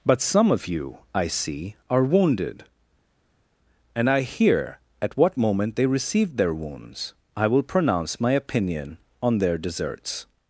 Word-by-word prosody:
But 130 Hz, -1 st, +4 dB
some 205 Hz, +8 st, +5 dB
of -, -, 0 dB
you, 80 Hz, -6 st, -6 dB, 0.2 s
I -, -, 0 dB
see, 80 Hz, +8 st, -4 dB, 0.2 s
are 130 Hz, +1 st, +4 dB
wounded, 145 Hz, -, +2 dB, 1.3 s
and 115 Hz, +1 st, +1 dB
I 135 Hz, 0 st, +4 dB
hear 440 Hz, -, +1 dB, 0.2 s
at -, -, -4 dB
what 185 Hz, -, +5 dB
moment 105 Hz, -2 st, 0 dB
they 130 Hz, +2 st, +3 dB
received 150 Hz, +9 st, 0 dB
their 85 Hz, -, +2 dB
wounds 75 Hz, -6 st, -9 dB, 0.2 s
I 110 Hz, 0 st, +2 dB
will 130 Hz, +5 st, +3 dB
pronounce 130 Hz, -, 0 dB
my 120 Hz, +2 st, +2 dB
opinion 90 Hz, -, -2 dB, 0.2 s
on 120 Hz, -3 st, +2 dB
their 90 Hz, -3 st, +1 dB
deserts. 85 Hz, +1 st, -6 dB
120 Hz, 150 wpm, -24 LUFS, 85-140 Hz, 1.3 s, some